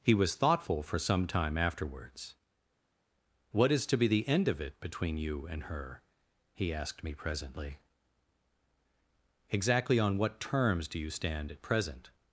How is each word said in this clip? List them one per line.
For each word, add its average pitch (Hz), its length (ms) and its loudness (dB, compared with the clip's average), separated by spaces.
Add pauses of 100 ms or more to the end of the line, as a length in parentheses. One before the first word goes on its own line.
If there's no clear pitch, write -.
He 117 120 6
was 98 200 2
thoughtful 139 460 2
for 85 160 -4
some 92 300 2
time 78 300 0
afterwards. 73 760 -4 (1160)
"What 120 200 4
is 143 160 2
to 135 100 2
be 117 100 4
the 107 200 4
end 170 220 2
of 78 120 -2
it 71 200 -8
between 82 380 -4
you 76 280 -4
and 80 180 -8
her?" 67 380 -10 (520)
he 87 180 -2
asked 76 320 -6
me 78 80 -4
presently. 71 640 -8 (1700)
"Exactly 120 480 2
on 101 180 4
what 107 240 -2
terms 104 480 0
do 85 100 -6
you 78 120 -4
stand 76 420 -4
at - 100 -16
present?" 87 500 -4 (220)